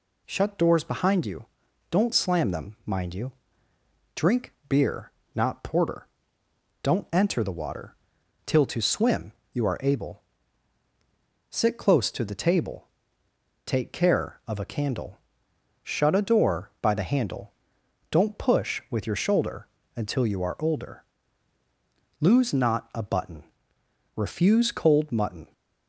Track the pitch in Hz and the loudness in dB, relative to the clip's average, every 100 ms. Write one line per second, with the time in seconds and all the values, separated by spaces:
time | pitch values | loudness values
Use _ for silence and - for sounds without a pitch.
0 | _ _ - - 208 - 170 165 - 123 | _ _ -12 -2 -2 2 4 4 2 0
1 | 185 202 117 85 - _ _ _ _ 185 | 2 2 -2 -8 -12 _ _ _ _ 0
2 | 233 - - 180 123 85 76 110 - 95 | 2 0 0 2 2 -2 -6 -12 -4 -2
3 | 90 90 127 _ _ _ _ _ _ _ | -2 -6 -8 _ _ _ _ _ _ _
4 | _ - 165 240 - _ _ 139 120 - | _ 0 2 2 -4 _ _ 2 2 -2
5 | 104 _ _ - 120 - - 170 160 - | -10 _ _ -2 -2 -2 -4 -2 -2 -4
6 | - _ _ _ _ _ _ _ 135 185 | -16 _ _ _ _ _ _ _ 0 0
7 | - 175 202 - 98 82 73 - - _ | 2 0 2 0 -2 -4 -6 -8 -12 _
8 | _ _ _ _ - 156 135 117 - - | _ _ _ _ 0 2 2 0 -2 0
9 | 240 101 - _ _ 123 104 - 139 135 | 0 0 -4 _ _ -2 0 0 0 0
10 | 78 - _ _ _ _ _ _ _ _ | -4 -12 _ _ _ _ _ _ _ _
11 | _ _ _ _ _ - 233 233 - 160 | _ _ _ _ _ -2 -2 0 4 4
12 | - - 104 104 165 185 101 57 _ _ | 2 -4 -6 -2 0 0 -2 -10 _ _
13 | _ _ _ _ _ _ - 131 - - | _ _ _ _ _ _ -2 -2 -2 0
14 | 180 113 76 - - 104 98 - 143 117 | 2 2 -2 -12 -8 -8 -6 -4 -2 -4
15 | 71 - _ _ _ _ _ _ - - | -8 -14 _ _ _ _ _ _ -12 0
16 | 147 185 202 226 120 85 98 _ 110 104 | 2 2 2 2 4 0 -6 _ 0 0
17 | 92 143 110 - - _ _ _ _ _ | 0 -2 -2 -6 -12 _ _ _ _ _
18 | _ 160 214 - - 175 - - _ 113 | _ 2 2 0 2 2 0 -8 _ -4
19 | 110 101 - 202 104 - - _ _ - | -2 -4 0 0 0 -8 -16 _ _ -8
20 | 107 - 117 98 90 - 156 147 - - | -4 -2 0 0 -4 -2 -2 -4 -6 -14
21 | _ _ _ _ _ _ _ _ _ _ | _ _ _ _ _ _ _ _ _ _
22 | _ _ 156 247 247 135 123 113 - - | _ _ 4 4 4 2 2 0 -4 -8
23 | 104 95 - 80 - _ _ _ _ _ | -2 -2 -4 -14 -16 _ _ _ _ _
24 | _ - 101 - 180 226 233 - 160 147 | _ -6 -6 2 2 4 0 0 2 2
25 | 156 113 104 85 - _ _ _ | 2 -2 -2 -6 -18 _ _ _